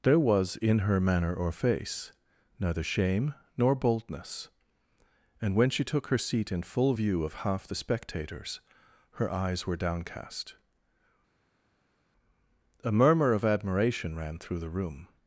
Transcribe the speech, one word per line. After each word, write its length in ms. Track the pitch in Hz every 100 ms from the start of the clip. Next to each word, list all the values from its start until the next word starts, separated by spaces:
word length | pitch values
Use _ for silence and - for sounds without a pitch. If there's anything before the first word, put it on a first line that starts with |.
There 160 | 127 160
was 360 | 135 101 92 -
in 220 | 110 110
her 200 | 98 98
manner 340 | 92 90 85
or 180 | 87 85
face 600 | - 127 90 - - - _ _ _ _ _
neither 240 | 90 82
shame 520 | 78 - 92 95 147 - _ -
nor 180 | 123
boldness, 760 | 135 123 113 - 76 - - - _ _ _ _ _ _ _ _ _
and 140 | 110
when 140 | 98 127
she 140 | -
took 240 | 143 151 -
her 100 | 123
seat 340 | - 117 107
in 120 | 90
full 300 | - - 135
view 340 | 117 107 87
of 100 | 78
half 320 | - 104 95 -
the 80 |
spectators, 840 | 98 - 117 - 85 76 - - - _ _ _ _ _
her 180 | - 117
eyes 360 | 92 92 90 -
were 100 | 87
downcast. 760 | 87 85 85 - - - - - _ _ _ _ _ _ _ _ _ _ _ _ _ _ _ _ _ _ _ _ _ _
A 80 | 120
murmur 400 | 107 135 165 139
of 120 | 107
admiration 720 | 110 104 98 92 117 - 85 80
ran 220 | 78 82
through 220 | - 87
the 100 | 82
room. 380 | 87 90 69 85 _